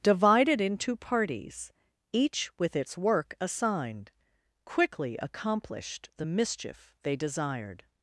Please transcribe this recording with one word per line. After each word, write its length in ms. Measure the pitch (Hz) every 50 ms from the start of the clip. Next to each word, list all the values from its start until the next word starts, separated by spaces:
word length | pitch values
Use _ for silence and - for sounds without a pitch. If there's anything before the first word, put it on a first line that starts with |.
| -
Divided 560 | 208 202 180 202 208 214 240 269 262 302 220
into 360 | 196 196 202 190 - - 240
parties, 760 | - - - 254 233 220 170 127 101 - - - - - - _ _ _ _ _ _ _ _
each 380 | - 233 277 302 - - - - _
with 180 | _ 180 165 -
its 220 | 147 127 - -
work 380 | 175 180 214 226 165 143 _ - _
assigned, 720 | 185 180 - - 240 220 208 170 131 117 110 107 98 - _ _ _ _ _ _ _ _ _ _ _
quickly 500 | - - - 349 - - - 147 123 113 -
accomplished 880 | - - - - - 220 214 220 - - 110 110 98 - - - - - _
the 80 | -
mischief 720 | - 160 170 208 233 - - - - - - - - _ _ _
they 140 | _ 143 143
desired. 680 | 131 151 151 139 160 151 143 135 123 107 101 90 90 _ _ _ _